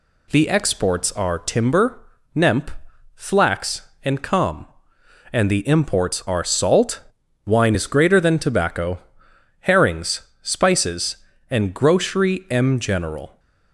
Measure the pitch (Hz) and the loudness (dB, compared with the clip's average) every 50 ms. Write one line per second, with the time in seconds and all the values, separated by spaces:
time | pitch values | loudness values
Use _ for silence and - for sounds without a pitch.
0 | _ _ _ _ _ _ - 147 156 - 185 208 - - - - 110 95 90 87 | _ _ _ _ _ _ 2 2 2 2 0 -2 -2 -2 -4 -2 -2 -2 -2 -2
1 | - - - 104 98 90 87 82 - - - 120 113 123 143 180 226 247 - - | -4 -6 -4 -4 -4 -2 -4 -4 -6 -4 -2 0 0 2 2 2 0 0 -2 -10
2 | - - _ _ _ _ _ 147 170 147 107 135 139 - - - - - - - | -20 -20 _ _ _ _ _ 0 2 2 2 0 -2 -6 -10 -12 -12 -16 -20 -20
3 | - - _ - - - 190 196 185 123 95 - - - - - - _ _ _ | -20 -20 _ -18 -8 -2 2 2 2 2 0 -4 -6 -8 -8 -10 -12 _ _ _
4 | - 135 139 139 - - - 185 147 90 78 76 - - _ _ _ _ _ _ | -4 -4 -4 -4 -2 -2 0 0 0 -2 -4 -8 -16 -20 _ _ _ _ _ _
5 | _ _ _ _ _ - - 123 104 98 104 101 - 135 151 160 147 - - 92 | _ _ _ _ _ -4 -2 0 2 2 0 0 2 2 2 2 2 0 0 0
6 | 90 90 - - - - 90 87 82 - - - 98 92 131 190 240 240 - - | 0 -2 -4 -8 -6 -4 -4 -4 -2 -4 -4 -2 2 4 4 4 4 0 -4 -14
7 | - - _ _ _ _ _ _ _ 101 104 113 113 113 107 95 - - - 139 | -16 -20 _ _ _ _ _ _ _ 0 2 4 4 4 2 0 -2 0 2 2
8 | 160 175 196 190 165 165 165 160 - 147 120 98 85 85 - - 85 87 90 - | 4 4 4 4 4 2 0 0 0 0 0 0 -2 -2 -4 -4 -4 -4 -6 -8
9 | _ _ _ - _ _ _ _ _ _ _ _ _ - 185 190 156 101 82 80 | _ _ _ -20 _ _ _ _ _ _ _ _ _ 2 4 4 4 2 0 -4
10 | 85 - - - - _ _ _ _ - - - - 190 185 - - 92 87 85 | -6 -8 -8 -8 -10 _ _ _ _ -8 -2 0 2 2 2 0 -2 -4 -4 -6
11 | - - - _ _ _ _ _ _ _ 127 113 104 95 92 - 127 147 175 190 | -8 -8 -8 _ _ _ _ _ _ _ -2 -2 0 -2 -2 2 2 4 4 2
12 | - - - 196 190 190 190 185 - _ 127 123 127 131 131 123 110 - 98 90 | 0 -2 -2 -2 0 0 -2 -4 -6 _ -2 0 0 0 0 -2 -2 -2 -2 -2
13 | 85 80 78 71 73 - _ _ _ _ _ _ _ _ | -2 -6 -8 -10 -12 -14 _ _ _ _ _ _ _ _